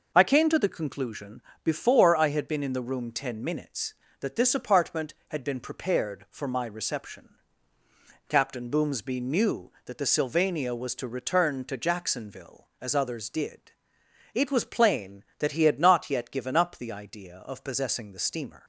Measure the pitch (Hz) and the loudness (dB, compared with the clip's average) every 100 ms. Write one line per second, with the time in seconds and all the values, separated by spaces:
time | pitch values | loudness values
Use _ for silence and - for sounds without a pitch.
0 | _ 180 190 285 320 311 190 - 151 - | _ 4 6 6 4 2 0 -2 -6 -4
1 | 127 107 101 123 - - - 151 - 269 | -6 -6 -12 -16 -20 -4 -2 0 4 6
2 | 175 160 156 147 131 151 139 127 120 131 | 6 6 2 0 -2 -2 -2 -2 -2 -4
3 | 120 117 135 110 135 156 - - - _ | -4 -6 -6 -4 -4 -6 -8 -8 -8 _
4 | _ _ 135 - 247 220 - 190 160 160 | _ _ -6 0 2 0 4 4 4 -4
5 | 156 - _ 151 131 131 - - 185 165 | -6 -10 _ -4 -4 -4 -6 -8 0 0
6 | 107 101 - - 139 127 120 107 - 143 | 0 -6 -14 -6 -4 -2 -4 -6 -4 -6
7 | - - - _ _ _ _ _ _ _ | -8 -18 -20 _ _ _ _ _ _ _
8 | - - _ 147 135 127 120 151 151 127 | -20 -20 _ 2 2 -4 0 0 2 -2
9 | 117 127 123 160 220 113 - _ - 123 | -4 -4 -2 0 0 0 -8 _ -14 -6
10 | 135 - 131 151 190 170 127 120 123 - | -2 0 2 2 0 0 -2 -2 -4 -6
11 | 123 123 - 185 160 135 127 131 165 175 | -6 -6 0 2 2 0 -6 -4 -2 -2
12 | - 127 107 95 85 - _ _ 123 143 | -2 -4 -6 -12 -18 -20 _ _ -2 0
13 | 127 117 - 160 123 85 _ _ _ _ | 0 -4 -6 -4 -4 -6 _ _ _ _
14 | _ _ _ 226 269 269 - - 226 135 | _ _ _ -2 0 0 -2 2 2 2
15 | 98 98 _ _ 147 143 156 131 175 175 | -6 -16 _ _ -4 4 4 6 6 4
16 | - 131 - 135 117 147 175 - 117 104 | 2 -4 -2 -6 0 0 0 -4 -10 -10
17 | 101 104 92 90 113 131 - 123 131 - | -12 -14 -14 -14 -12 -10 -8 -4 -4 -4
18 | 107 92 - 165 135 - | -8 -8 -6 -6 -10 -12